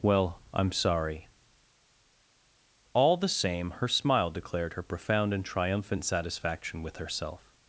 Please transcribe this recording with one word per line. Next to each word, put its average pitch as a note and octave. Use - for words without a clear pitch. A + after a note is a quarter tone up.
"Well F#2+
I'm F#2+
sorry." D#2+
All D3+
the F#3
same F2
her -
smile G#2+
declared E2+
her F2+
profound G#2
and F#2+
triumphant F#2+
satisfaction E2
with D#2+
herself. -